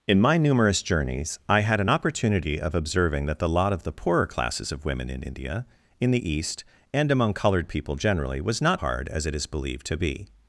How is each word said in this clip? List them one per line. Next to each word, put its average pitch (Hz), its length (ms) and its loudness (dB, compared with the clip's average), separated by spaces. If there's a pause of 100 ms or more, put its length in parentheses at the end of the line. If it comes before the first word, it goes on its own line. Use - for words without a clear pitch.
In 98 120 6
my 143 200 6
numerous 123 420 4
journeys, 73 560 -2 (100)
I 104 120 4
had 107 200 2
an 98 120 2
opportunity 107 680 0
of 80 160 -2
observing 76 520 0
that 76 140 -4
the 85 100 0
lot 92 240 2
of 90 100 -6
the 80 80 -4
poorer 165 340 0
classes - 460 -6
of 71 140 -8
women 64 240 -2
in 65 120 -8
India, 67 440 -8 (340)
in 123 120 2
the 120 180 0
East, 76 340 -4 (300)
and 143 180 2
among 117 220 2
coloured 95 340 2
people 73 280 -4
generally, 71 440 0
was 110 220 -4
not 160 200 0
hard 62 320 -4
as 76 180 -4
it 73 80 -4
is 76 120 -6
believed 67 400 -6
to 82 100 -4
be. 82 320 -4 (200)